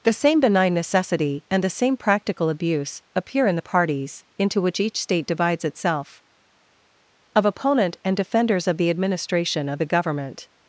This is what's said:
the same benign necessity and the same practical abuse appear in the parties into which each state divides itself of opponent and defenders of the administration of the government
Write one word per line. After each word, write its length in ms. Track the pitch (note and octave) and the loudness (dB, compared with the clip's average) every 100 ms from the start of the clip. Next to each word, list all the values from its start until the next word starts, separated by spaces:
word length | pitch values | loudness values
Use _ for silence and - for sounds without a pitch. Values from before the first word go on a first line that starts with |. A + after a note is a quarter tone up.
the 100 | A3+ | 0
same 260 | A3 D4 D#4 | 2 4 4
benign 340 | C4 G3 F#3 | 4 4 4
necessity 720 | F3 E3+ F#3+ F#3 E3 D3 C#3+ _ | 0 0 0 0 -2 0 -4 _
and 100 | F#3+ | 0
the 80 | F#3 | 0
same 280 | - B3 C4 | 0 0 0
practical 520 | - G3+ - - D#3+ | 0 0 -2 -2 -2
abuse 540 | D3+ E3+ D#3 C#3+ - _ F#3+ | 0 -2 -2 -4 -12 _ -6
appear 300 | - C4+ A#3+ | -2 0 2
in 100 | |
the 60 | E3+ | 0
parties 640 | - F3+ E3+ C#3 C3+ - _ - | 0 2 2 0 -4 -12 _ -2
into 240 | G3 G3+ | 0 2
which 180 | F3+ - | 0 0
each 200 | G#3+ - | -4 -4
state 280 | - F3 D3 | -2 -2 0
divides 380 | E3 F3 E3+ | 0 0 0
itself 580 | D#3 - F3 D#3 C#3 - _ _ _ _ _ _ _ _ _ _ _ | -4 -2 -2 -2 -6 -18 _ _ _ _ _ _ _ _ _ _ _
of 120 | - G3+ | 0 0
opponent 500 | - C4+ C#4 F#3 - | 0 0 2 0 -2
and 100 | F#3+ | -2
defenders 520 | F#3+ F#3+ A3+ A#3 F#3+ - | -2 0 0 0 0 0
of 100 | E3 | 0
the 140 | E3+ | 0
administration 800 | E3+ F#3+ F3+ - F3 E3+ D#3+ C#3+ | 0 -2 -2 -2 -2 -2 -4 -4
of 100 | C#3+ | -4
the 80 | |
government 640 | D3 E3+ E3+ D3 C3+ - - _ | -2 0 0 -4 -6 -12 -20 _